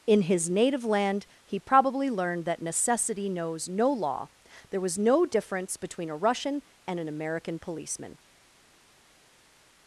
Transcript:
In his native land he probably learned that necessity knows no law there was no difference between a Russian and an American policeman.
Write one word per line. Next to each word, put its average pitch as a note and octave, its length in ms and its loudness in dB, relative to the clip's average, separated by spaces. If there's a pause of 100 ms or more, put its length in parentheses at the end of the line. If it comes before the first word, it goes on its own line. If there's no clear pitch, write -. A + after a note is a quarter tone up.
In G#3 160 6
his E3+ 260 2
native A#3+ 340 2
land G3+ 440 0 (180)
he G3 140 -6
probably C4+ 500 4
learned F3+ 360 -2
that E3 160 -2
necessity G3+ 680 0
knows E3 400 -4
no A3 220 2
law E3 380 -4 (400)
there G3 120 -4
was F3+ 160 -2
no A#3+ 280 4
difference F#3+ 520 -4
between E3+ 320 -8
a D#3 60 -6
Russian B3 460 0 (240)
and F3+ 140 -4
an D#3+ 80 -4
American D#3+ 500 -6
policeman. D3 600 -10 (1700)